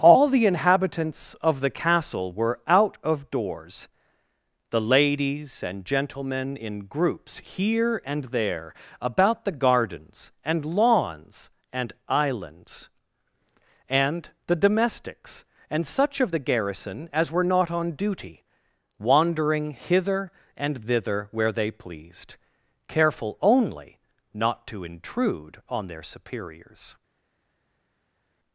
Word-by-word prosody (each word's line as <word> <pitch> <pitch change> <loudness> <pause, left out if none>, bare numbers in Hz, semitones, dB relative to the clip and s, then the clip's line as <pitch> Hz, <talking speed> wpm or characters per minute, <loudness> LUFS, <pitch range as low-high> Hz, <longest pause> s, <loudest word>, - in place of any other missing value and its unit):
All 215 - +10
the 255 -5 +5
inhabitants 180 -3 +1
of 160 -4 +3
the 140 +1 +1
castle 165 - 0
were 115 +4 -1
out 190 +5 +5
of 150 -3 -1
doors, - - -6 0.8
the 115 - +2
ladies 140 +3 +2
and 95 +1 -7
gentlemen 135 0 -2
in 105 -4 -8
groups 160 - -2
here 225 +3 0
and 145 +1 -3
there 100 -10 -3 0.3
about 190 - +2
the 200 - -1
gardens 125 - 0
and 160 +1 -1
lawns 170 - +1 0.2
and 125 -3 -3 0.2
islands, 100 - -3 1.0
and 140 +5 +1 0.2
the 175 - +2
domestics, 215 +6 0 0.3
and 155 +2 -1
such 275 - 0
of 245 - +1
the 165 -6 -3
garrison 100 - -2
as 160 +2 +1
were 180 +1 +1
not 185 -2 +3
on 170 0 -2
duty, 155 - -5 0.6
wandering 150 +4 +3
hither 185 +6 0 0.2
and 145 -6 -4
thither 105 -4 -1
where 110 0 0
they 110 -1 -1
pleased, 85 -7 -15 0.5
careful 155 -9 +1
only 230 +2 +2 0.3
not 115 +2 -2
to 100 -4 -9
intrude 85 - -4
on 110 -6 -4
their 80 -3 -12
superiors. 75 - -12
145 Hz, 115 wpm, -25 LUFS, 110-175 Hz, 1.0 s, All